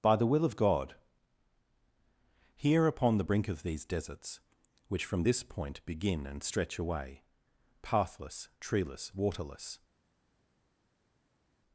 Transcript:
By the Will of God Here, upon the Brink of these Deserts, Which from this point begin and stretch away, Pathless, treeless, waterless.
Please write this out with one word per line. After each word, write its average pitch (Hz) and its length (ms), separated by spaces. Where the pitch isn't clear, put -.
By 110 140
the 110 100
Will 147 180
of 143 120
God 82 400
Here, 160 320
upon 117 320
the 95 40
Brink 101 280
of 82 140
these 80 200
Deserts, - 560
Which 92 160
from 87 220
this 120 180
point - 440
begin 82 420
and 71 160
stretch - 340
away, 76 460
Pathless, - 640
treeless, 85 560
waterless. 95 640